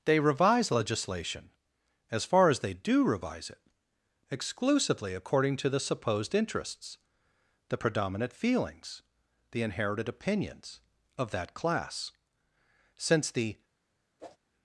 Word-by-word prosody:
They 155 0 +6
revise 185 - +5
legislation, 110 -6 -2 0.6
as 110 - -2
far 185 -1 +7
as 135 -8 +2
they 95 - -3
do 245 - +3
revise - - -2
it, - - -19 0.7
exclusively 270 - +1
according 135 +8 +1
to 140 +1 0
the 140 +1 0
supposed 110 -5 -2
interests, 220 +2 -2 0.7
the - - -2
predominant 105 +4 -2
feelings, 240 +1 -2 0.5
the 115 - -2
inherited 110 +1 -2
opinions, 190 +8 -4 0.4
of - - -4
that - - -5
class. - - -3 0.8
Since 160 -3 +2
the 110 -5 -3
135 Hz, 110 wpm, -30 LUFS, -, 0.8 s, far